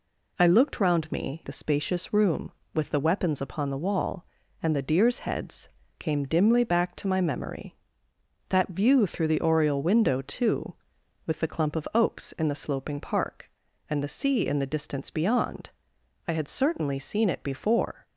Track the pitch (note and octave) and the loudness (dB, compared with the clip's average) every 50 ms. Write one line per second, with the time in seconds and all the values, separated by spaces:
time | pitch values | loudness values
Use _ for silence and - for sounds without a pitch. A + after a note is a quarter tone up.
0 | _ _ _ _ _ _ _ - F3+ E3+ F3 A3 C#4+ - - - G3+ F3+ F3 E3 | _ _ _ _ _ _ _ 4 4 6 6 6 4 4 2 0 2 2 2 2
1 | D#3 - - C#3 - - C3+ - _ - - - - - D3 D3 - - F3+ F3 | 0 -2 -6 -4 -4 -4 -6 -6 _ -10 -10 -6 -2 0 0 0 0 -2 -4 -4
2 | - - - G#3 G#3+ F#3+ D3 - - D#3 _ _ _ _ _ D#3 D3 - - C#3+ | -2 0 2 2 2 2 2 -2 -4 -8 _ _ _ _ _ -4 -2 0 -2 0
3 | C#3 D#3+ F#3 - - E3 D3 - C#3 - - - C#3+ C#3 C#3 C3+ D#3+ G3 G#3 E3+ | 2 0 0 2 0 0 0 -2 -4 -6 -4 -4 -2 -2 -2 -2 -2 -2 0 0
4 | A2+ E2 - F3 - _ _ _ _ _ _ _ - D#3+ D#3 C#3+ C3+ - D3+ F3 | -2 -2 -4 -6 -12 _ _ _ _ _ _ _ -2 0 0 0 0 2 2 4
5 | A3 B3 A#3+ - - - D2 D2+ - D3 - - - - _ _ _ _ _ _ | 4 2 2 -2 -6 -4 -4 -4 -6 -8 -12 -14 -14 -18 _ _ _ _ _ _
6 | - D#3+ D3+ D3 C#3 C3+ D#3+ E3+ G3 A3 A#3 A#3+ A#3+ A#3 F3+ F3 F3 F3 _ - | -4 -2 -2 -2 0 0 2 4 4 4 4 2 2 2 0 0 0 -2 _ -6
7 | - F#3+ F#3+ F#3+ F#3 D#3+ B2+ - - - - - - F#3 _ _ _ _ _ _ | -4 -2 0 2 0 0 -2 -4 -6 -8 -8 -10 -12 -14 _ _ _ _ _ _
8 | _ _ _ _ _ _ _ _ _ _ - F#3 F3+ - E3 F3+ G3+ B3 C#4 C4 | _ _ _ _ _ _ _ _ _ _ 2 2 2 0 -2 2 4 4 6 4
9 | G#3+ - - - E3 D#3 D#3 - - D#3+ D#3+ D#3+ D#3 D3+ C#3+ C#3 C#3 E3+ G#3+ A#3 | 4 2 0 -2 0 2 2 2 2 2 4 4 4 2 2 0 2 2 4 4
10 | G#3+ D#3 B2+ C3 C3+ - - - B3 A3+ D3 - - - - _ _ _ _ _ | 4 4 2 0 -2 -6 -4 0 0 0 0 0 -4 -8 -12 _ _ _ _ _
11 | _ _ _ _ _ - D#3+ - - D#3 - - D#3 D3+ - E3 D3 - - A#3+ | _ _ _ _ _ -6 -2 -2 -2 -4 0 0 -2 0 0 -2 -6 0 2 2
12 | G#3+ - _ - - - - - D#3+ D3+ C#3+ - - - C#3 C3+ - - C#3+ C#3+ | 2 2 _ -6 -12 -10 -4 -2 0 0 0 -2 -4 -4 -4 -4 -4 -6 -6 -6
13 | - - - F#3+ - - _ _ - _ _ _ _ _ _ _ _ _ D3+ D3 | -6 -2 -2 -2 -2 -2 _ _ -20 _ _ _ _ _ _ _ _ _ -2 -2
14 | C#3 C#3+ - - - C#4 C#4 A#3 D#3 - D3 C#3+ C#3 C3+ - D3 - - - C3+ | -2 -2 -2 -2 0 0 0 0 0 0 0 -2 -2 -2 -4 -6 -4 -4 -6 -6
15 | - - _ D3+ D#3+ G3+ B3 A#3+ - - C2 - - - _ _ _ _ _ _ | -6 -6 _ -2 0 0 0 0 0 -2 -6 -12 -14 -16 _ _ _ _ _ _
16 | _ _ _ _ _ - D#3+ D#3 D3 - - - C4 D#4 E4 - D#3+ C#3 C#3 C#3 | _ _ _ _ _ -4 -4 -2 -2 -4 -2 0 0 0 0 -2 -2 -2 -2 -4
17 | - - - G#3 A3+ F#3+ C3 - _ - C3+ - - G3+ A#3 G#3 - - - - | -6 -4 0 0 2 2 0 -2 _ -8 -8 -4 0 0 2 2 0 -2 -6 -16
18 | _ _ _ | _ _ _